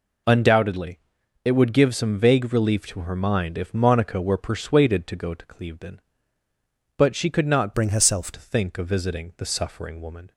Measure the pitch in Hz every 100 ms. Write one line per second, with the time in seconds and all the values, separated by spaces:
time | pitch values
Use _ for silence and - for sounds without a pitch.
0 | _ _ - 120 113 110 104 92 80 78
1 | _ _ _ _ 127 127 123 120 135 120
2 | 113 101 117 131 123 120 107 104 - 98
3 | 85 92 98 101 82 82 90 113 120 120
4 | 107 95 90 95 - 110 - 147 139 95
5 | - 87 85 85 - - 87 80 87 92
6 | _ _ _ _ _ _ _ _ _ -
7 | 143 - 170 165 147 143 104 - 107 107
8 | - 98 - - - 120 92 - 87 98
9 | 90 85 82 _ 98 - 82 - 82 80
10 | 82 85 92